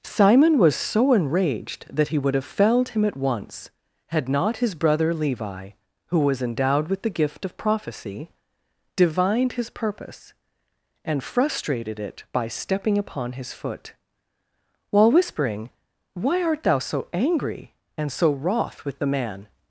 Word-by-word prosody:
Simon 260 +10 +6
was 165 - +6
so 255 +5 +3
enraged 165 - 0
that 150 +1 +1
he 155 - -1
would 140 -1 0
have 135 -1 0
felled 235 - +3
him 215 -2 +1
at 210 - -2
once, 130 -6 -4 0.4
had 155 -5 -1
not 180 - 0
his 235 -7 -1
brother 160 +1 +2
Levi, 110 - -4 0.4
who 170 - +1
was 140 -3 +1
endowed 135 +6 0
with 195 0 -2
the 225 - +1
gift 155 -1 -2
of 185 - -8
prophecy, 215 - -4 0.7
divined 185 +8 +2
his 240 -2 -4
purpose, 215 -4 -7 0.7
and 150 -4 -2
frustrated 130 - -2
it 105 -1 -8
by 125 -3 -1
stepping 195 - -1
upon 125 -11 -4
his 130 0 -8
foot, - - -9 1.0
while 210 +3 +6
whispering: 135 - +1 0.4
"Why 275 - 0
art 320 -2 -1
thou 140 - +3
so - - -4
angry, 280 - -1 0.2
and 150 -2 -3
so 160 +3 +3
wroth 175 - -2
with 140 -2 -7
the 140 - -1
man? 115 -8 -3
160 Hz, 150 wpm, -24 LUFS, 135-215 Hz, 1.0 s, Simon